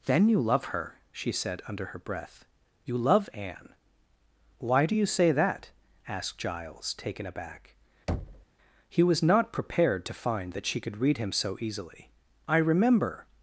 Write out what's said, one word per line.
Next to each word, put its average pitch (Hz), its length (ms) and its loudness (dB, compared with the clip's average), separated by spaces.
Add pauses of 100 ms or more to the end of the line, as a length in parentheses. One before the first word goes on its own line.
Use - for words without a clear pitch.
"Then 170 240 4
you 208 120 4
love 117 240 2
her," - 340 -6 (120)
she - 200 -4
said 92 360 -6
under 101 200 -8
her - 120 -12
breath. - 460 -10 (400)
"You 123 120 -4
love 165 380 2
Anne." 98 400 -12 (840)
"Why 131 300 2
do 214 80 0
you 214 120 2
say 175 260 4
that?" 151 400 0 (360)
asked 95 300 -8
Giles, 85 560 -8
taken 104 320 -8
aback. 87 500 -12 (1120)
He - 140 2
was 175 220 4
not 208 280 4
prepared - 540 0
to 92 80 -8
find 98 380 -4
that 101 140 -8
she - 140 -4
could 104 180 -8
read 143 200 2
him 101 140 -4
so - 280 -4
easily. 104 520 -8 (360)
"I 156 100 2
remember 165 680 2 (160)